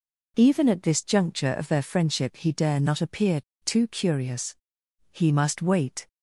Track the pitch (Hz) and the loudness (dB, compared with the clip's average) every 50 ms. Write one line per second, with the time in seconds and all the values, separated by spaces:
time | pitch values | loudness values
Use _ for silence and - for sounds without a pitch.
0 | _ _ _ _ _ _ _ - 233 269 285 - 294 254 196 175 - 165 151 - | _ _ _ _ _ _ _ 4 4 6 6 4 2 2 2 2 0 0 0 0
1 | - - - 202 180 165 - - 147 131 - - 151 - 131 139 139 - - 185 | -2 0 0 0 0 0 -4 -2 -2 -2 -2 -4 -2 -2 -2 -2 -2 -2 -2 0
2 | 165 151 - - 135 123 - - - 160 147 - 160 151 147 143 143 147 151 - | 0 0 0 -2 -4 -6 -6 -4 -4 -4 -2 0 0 0 0 0 0 0 0 -2
3 | 175 - - - 214 196 170 143 _ _ _ _ _ - - 226 233 226 - - | -4 -6 -2 -2 0 0 0 -2 _ _ _ _ _ -2 0 0 0 0 -4 -4
4 | - 180 151 135 127 127 123 120 - - - _ _ _ _ _ _ _ _ _ | -2 -2 0 -2 -4 -6 -6 -8 -8 -12 -14 _ _ _ _ _ _ _ _ _
5 | _ _ _ - 175 156 147 147 147 147 - - 170 175 196 185 139 123 _ - | _ _ _ 0 0 2 2 2 0 0 -2 -4 -2 0 0 0 0 -4 _ -12
6 | - _ _ _ | -16 _ _ _